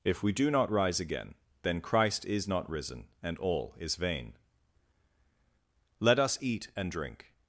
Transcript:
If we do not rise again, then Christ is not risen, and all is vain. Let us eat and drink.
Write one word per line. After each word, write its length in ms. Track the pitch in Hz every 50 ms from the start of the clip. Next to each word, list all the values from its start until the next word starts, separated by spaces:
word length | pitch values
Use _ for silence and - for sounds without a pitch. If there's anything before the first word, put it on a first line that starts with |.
| _
If 200 | - 90 - -
we 80 | 104
do 180 | 98 - 139 151
not 220 | 147 135 123 -
rise 280 | 107 101 95 92 87 90
again, 360 | 90 76 73 64 52 50 - _ _ _ _ _ -
then 180 | 87 85 85
Christ 440 | - - - 113 110 107 101 - -
is 220 | - 104 104 92
not 220 | 98 95 87 - -
risen, 360 | 80 76 67 64 64 60 55 - _ _
and 160 | - 85 82 -
all 360 | - 92 87 73 58 52 - -
is 180 | 82 80 -
vain. 380 | - 87 90 82 69 58 55 - - _ _ _ _ _ _ _ _ _ _ _ _ _ _ _ _ _ _ _ _ _ _ _ _ _ _ _ _ _ _ _ _
Let 180 | 104 117 123 135
us 200 | 135 127 - -
eat 280 | 135 127 117 101 - - _
and 140 | 101 95 90
drink. 440 | 80 82 73 65 55 - - - _ _ _